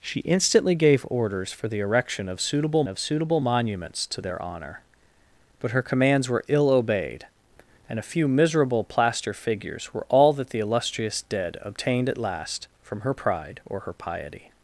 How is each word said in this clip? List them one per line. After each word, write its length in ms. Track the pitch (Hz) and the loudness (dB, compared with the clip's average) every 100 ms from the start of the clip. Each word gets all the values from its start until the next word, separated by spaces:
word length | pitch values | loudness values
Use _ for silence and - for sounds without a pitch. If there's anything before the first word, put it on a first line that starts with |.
She 200 | - - | -8 -6
instantly 520 | - 180 - 226 185 | 0 2 4 4 4
gave 320 | 170 156 139 - | 4 6 6 2
orders 440 | 123 110 95 92 | -2 -2 -2 -6
for 140 | - 113 | -6 -6
the 120 | 107 | -4
erection 480 | 101 117 - - 95 | 2 2 0 -6 -6
of 140 | 92 | -4
suitable 420 | - 147 156 156 131 | -2 0 2 0 0
of 140 | 95 | -4
suitable 400 | - 151 160 165 | -4 -2 0 0
monuments 680 | 123 120 117 98 82 - - | 2 2 0 -4 -8 -8 -8
to 160 | - | -6
their 180 | 92 90 | -6 -6
honor: 400 | 87 85 73 - _ _ _ _ _ _ _ _ | -8 -10 -12 -16 _ _ _ _ _ _ _ _
but 120 | 123 | -2
her 100 | 127 | -2
commands 480 | - 127 135 139 123 | 0 2 4 4 2
were 140 | 120 - | -2 2
ill 220 | 147 143 | 2 6
obeyed, 560 | 131 117 101 73 60 - _ _ - _ _ - | 4 4 -2 -2 -8 -16 _ _ -20 _ _ -8
and 80 | 113 | -8
a 120 | - | -4
few 160 | 170 151 | 0 2
miserable 560 | 131 160 160 131 117 | 4 4 4 2 0
plaster 520 | 101 - 117 - - | 0 2 2 2 -6
figures 580 | 101 - 104 87 - - | -4 -4 -4 -4 -10 -8
were 140 | 117 - | -10 2
all 240 | 131 147 | 6 6
that 160 | 143 123 | 4 -4
the 100 | 117 | -2
illustrious 640 | 104 117 - - 110 - | 0 0 0 -4 -4 -4
dead 380 | - 104 87 - | -4 -4 -2 -6
obtained 480 | 101 - - 123 127 | -12 -4 -2 0 0
at 80 | - | -2
last 520 | 110 85 78 - - _ | -4 -6 -8 -10 -12 _
from 180 | - 107 | -12 -6
her 120 | 117 | -4
pride 480 | 135 - 87 76 - | 0 0 -2 -6 -16
or 160 | - 98 | -10 -8
her 120 | - | -8
piety. 600 | - - 85 76 - - _ | -10 -8 -8 -8 -14 -20 _